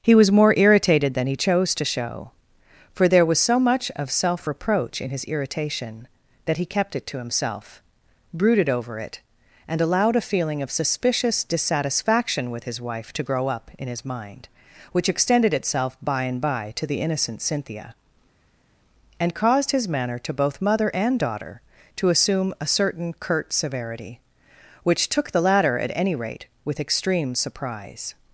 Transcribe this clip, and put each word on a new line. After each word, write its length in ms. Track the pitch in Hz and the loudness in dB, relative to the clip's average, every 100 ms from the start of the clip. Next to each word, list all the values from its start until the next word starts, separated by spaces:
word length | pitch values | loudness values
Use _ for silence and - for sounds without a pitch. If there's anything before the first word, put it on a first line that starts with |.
He 120 | - | 8
was 160 | 226 196 | 8 8
more 260 | 208 214 - | 8 6 6
irritated 560 | 202 208 - 156 139 | 6 6 6 4 2
than 140 | 127 127 | 0 -2
he 80 | |
chose 400 | 139 - 180 185 | 0 2 2 2
to 100 | - | -2
show; 460 | 147 - 117 113 - _ _ _ _ - _ | -4 -4 -6 -8 -14 _ _ _ _ -20 _
for 140 | - 180 | 0 6
there 180 | 180 | 6
was 140 | 165 160 | 6 4
so 200 | - 247 | 2 2
much 320 | 254 254 - | 2 0 -2
of 140 | - 143 | -8 -4
self 400 | - 180 175 - | -2 -2 -2 -4
reproach 540 | - - 202 123 - | -4 0 0 0 -6
in 80 | 131 | -6
his 160 | 131 - | -6 -4
irritation 840 | 151 135 - 151 - 117 110 - _ _ _ - | -4 -4 -4 -4 -6 -8 -12 -18 _ _ _ -4
that 120 | 156 | -2
he 80 | 175 | -2
kept 300 | 202 196 139 | -2 -2 -6
it 100 | - | -8
to 100 | 135 | -10
himself, 640 | 120 - 127 101 - - _ _ _ _ _ | -6 -4 -4 -6 -12 -20 _ _ _ _ _
brooded 360 | 165 208 226 147 | 2 4 4 4
over 280 | 123 117 110 | 0 -2 -8
it, 220 | - - _ _ _ _ - | -8 -12 _ _ _ _ -6
and 140 | 156 | -2
allowed 340 | 165 180 214 233 | 2 2 2 2
a 60 | |
feeling 400 | - 190 160 147 | 0 -2 0 -2
of 100 | 135 | -4
suspicious 720 | - 151 - 247 240 240 - | -2 -2 0 0 0 -2 -2
dissatisfaction 1040 | - 165 - 151 139 - - 226 233 - 123 | -2 -4 0 -2 0 -2 2 0 0 -4 -4
with 140 | 117 | -6
his 160 | 123 117 | -8 -8
wife 320 | 120 113 110 | -8 -8 -8
to 120 | - | -8
grow 240 | 131 131 131 | -4 -2 -2
up 240 | 117 - - | -4 -8 -10
in 120 | 131 | -8
his 160 | 120 135 | -8 -8
mind, 420 | 127 101 113 - _ _ - - | -8 -10 -16 -20 _ _ -20 -4
which 160 | 180 175 | -2 -2
extended 440 | 175 - 240 220 | -2 2 4 4
itself 440 | 147 - 139 131 - | 0 -2 -2 -2 -4
by 220 | 139 131 | -4 -2
and 160 | 127 127 | -2 -2
by 320 | 147 127 107 - | -2 -2 -6 -8
to 100 | 143 | -4
the 160 | 127 | -2
innocent 400 | 151 156 - 107 | -2 -2 -4 -6
Cynthia, 520 | - 147 - 104 113 - _ _ _ _ _ _ _ _ _ _ _ _ | -4 -4 -6 -14 -14 -20 _ _ _ _ _ _ _ _ _ _ _ _
and 160 | 170 | -2
caused 380 | - 220 269 269 | 0 2 2 2
his 160 | 269 208 | -2 0
manner 300 | 143 123 120 | -2 -2 -4
to 160 | - | -6
both 280 | 135 143 - | 0 -2 0
mother 280 | 190 214 214 | 0 2 0
and 240 | 180 226 254 | 0 0 0
daughter 440 | 131 107 - - _ _ _ - | -2 -4 -10 -14 _ _ _ -2
to 140 | 185 | 2
assume 440 | 170 - 190 190 - | 2 2 2 0 -4
a 60 | 151 | -4
certain 480 | - 196 165 170 | 0 0 -2 -8
curt 400 | - - 160 - | -8 -2 -2 -2
severity, 680 | - 151 131 117 113 101 123 _ _ _ - - - | -4 -4 -6 -6 -10 -12 -16 _ _ _ -20 -20 -4
which 260 | 175 170 - | 0 2 2
took 220 | - 294 | -2 0
the 120 | 175 | 2
latter 360 | 180 196 160 123 | 4 4 4 0
at 140 | 123 | -2
any 220 | - 190 143 | -2 -2 -2
rate 300 | 117 123 - _ | -6 -10 -16 _
with 160 | - 147 | -6 -4
extreme 560 | 147 - 190 180 135 123 | -4 -2 0 0 -2 -4
surprise. 800 | 135 - 131 107 98 - - - _ | -6 -6 -8 -8 -12 -12 -14 -14 _